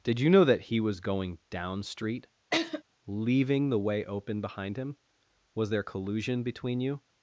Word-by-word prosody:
Did 120 -1 +1
you 145 +5 +5
know 190 +1 +11
that - - +5
he 115 - -1
was 105 -4 0
going 95 -2 -3
down 90 +2 -5
street, 110 +3 -5 0.8
leaving 135 +7 +2
the 110 - +3
way 105 +1 0
open 100 +2 -5
behind 100 -1 -6
him? 140 +2 -7 0.6
Was 110 -1 -1
there 105 -2 0
collusion 105 +6 -3
between 125 +1 -3
you?" 140 +2 -2
110 Hz, 165 wpm, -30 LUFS, 100-125 Hz, 0.8 s, know